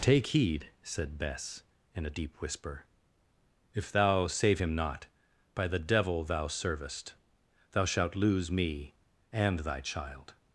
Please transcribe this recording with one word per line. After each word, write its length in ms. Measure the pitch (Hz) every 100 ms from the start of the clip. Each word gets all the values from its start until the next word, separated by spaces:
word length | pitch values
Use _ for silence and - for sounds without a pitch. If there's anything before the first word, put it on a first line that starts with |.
"Take 260 | - 139 -
heed," 440 | 156 101 76 - _
said 380 | - - 73 73
Bess, 420 | 73 69 - - _ _ _
in 140 | 90 78
a 100 |
deep 260 | 73 76 -
whisper; 440 | 76 - 78 71 - _ _ _ _ _ _ _ _
"if 180 | 104 -
thou 380 | 101 101 95 90
save 320 | - 107 95
him 180 | 87 80
not, 300 | 80 67 - _ _ _ _
by 140 | - 90
the 120 | 90
devil 420 | 80 113 92 85
thou 260 | 80 80 76
servest! 640 | - 95 76 71 - - - _ _ _ _ _
thou 140 | 104 92
shalt 280 | - 87
lose 380 | 95 104 95 85
me 420 | 92 85 73 71 _ _ _ _
and 280 | 113 104 87
thy 200 | 78 67
child." 540 | - 80 69 67 - - _